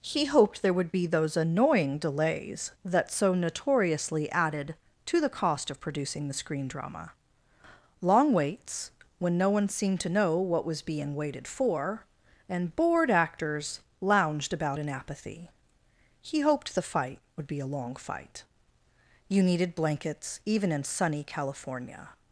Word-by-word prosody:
He 300 -1 0
hoped 285 -8 +5
there 190 -2 +5
would 180 -2 -1
be 180 0 0
those 160 -2 +1
annoying 165 - +4
delays 155 0 -2
that 180 -2 +1
so 195 -3 +3
notoriously 170 - +1
added 160 -2 0 0.3
to 345 - +3
the 285 -4 +2
cost 165 - -1
of 145 -1 -10
producing 145 -1 -5
the - - -6
screen 140 0 -5
drama 130 - -10 0.9
long 225 +11 +6
waits, 150 - -1 0.3
when 175 -1 0
no 190 +2 +4
one 205 0 +3
seemed 195 -2 -1
to 185 - -2
know 180 -3 +3
what 175 -3 0
was 160 -2 -4
being 150 -3 -5
waited 145 0 -6
for, 225 -5 -2 0.4
and 175 -2 -3
bored 335 0 +4
actors 160 -3 +1 0.2
lounged 180 -7 +2
about 150 -4 -2
in 150 -1 -4
apathy. 145 +5 -10 0.7
He 310 -2 -1
hoped 290 -5 +2
the 185 - +1
fight 130 +2 -3 0.2
would 155 -4 -9
be 150 - -6
a 140 - -5
long 130 -2 -6
fight. - - -11 0.8
You 195 0 +4
needed 180 -1 +2
blankets 155 -2 -3
even 210 -4 +1
in 145 -2 -2
sunny 150 -1 -1
California. 135 -4 -8
165 Hz, 150 wpm, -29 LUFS, 150-195 Hz, 0.9 s, long